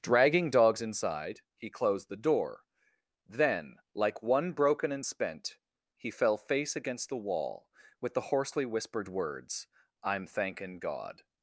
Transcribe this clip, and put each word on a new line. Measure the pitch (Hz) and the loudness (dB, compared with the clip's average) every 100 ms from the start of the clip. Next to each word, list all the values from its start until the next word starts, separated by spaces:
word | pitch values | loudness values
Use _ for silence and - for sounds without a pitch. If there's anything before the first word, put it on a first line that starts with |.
Dragging | - 120 139 170 165 | 4 6 6 6 4
dogs | 123 113 107 | 6 6 6
inside, | 113 104 98 76 80 110 _ | -4 -4 -4 -2 -6 -10 _
he | _ 110 | _ -14
closed | - 113 98 - | 0 0 0 -4
the | 101 | -4
door. | 135 131 76 - _ _ _ _ _ _ _ | 0 0 0 -8 _ _ _ _ _ _ _
Then, | 113 147 95 71 60 _ | 0 2 2 -6 -18 _
like | - 104 - | 0 0 0
one | 110 131 175 | 2 2 2
broken | 147 143 147 151 | 2 2 2 -2
and | 139 | -4
spent, | 135 - 104 78 - - _ _ _ | -8 -4 -4 -4 -14 -16 _ _ _
he | _ 117 | _ -12
fell | - 117 107 | 0 2 2
face | - 139 147 147 | 0 -2 -2 -6
against | 131 123 - | -6 -8 -8
the | 131 | -6
wall, | 101 85 67 50 _ _ - _ | -2 -2 -4 -8 _ _ -20 _
with | 123 | -4
the | - | -4
hoarsely | - 135 139 151 | 0 -2 0 -4
whispered | 127 110 - 113 95 | -2 -2 -4 -6 -4
words, | 92 82 67 62 - - _ _ _ | -4 -4 -6 -10 -14 -14 _ _ _
"I'm | 98 98 | -4 -4
thankin' | 92 - 98 92 95 90 | -4 -4 -4 -4 -12 -8
God!" | 85 67 50 - _ _ | -6 -6 -10 -14 _ _